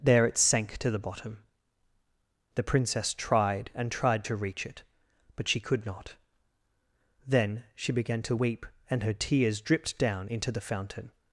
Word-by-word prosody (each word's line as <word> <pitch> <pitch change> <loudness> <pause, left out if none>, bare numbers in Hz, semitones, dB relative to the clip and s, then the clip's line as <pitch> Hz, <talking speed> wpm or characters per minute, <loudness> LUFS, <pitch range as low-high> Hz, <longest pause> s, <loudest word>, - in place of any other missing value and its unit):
There 120 -4 +8
it 115 - -2
sank 110 -2 +5
to 125 - 0
the 110 -3 -2
bottom. 105 +3 -10 1.1
The - - 0
Princess 130 -6 +1
tried 100 -3 +1
and 120 -1 -4
tried 110 -3 +1
to 110 +1 -3
reach 100 -2 -5
it, - - -14 0.5
but - - -7
she - - +3
could 125 -5 -2
not. 95 -1 -11 1.1
Then 120 -3 +2
she - - -3
began 115 -1 -1
to 120 +1 -1
weep, 115 -1 -1 0.2
and 130 -4 -1
her 110 0 0
tears 110 -1 +1
dripped 160 +8 +1
down 100 -7 0
into 115 +2 -3
the 120 - -4
fountain. 100 -3 -7
115 Hz, 165 wpm, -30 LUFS, 105-120 Hz, 1.1 s, There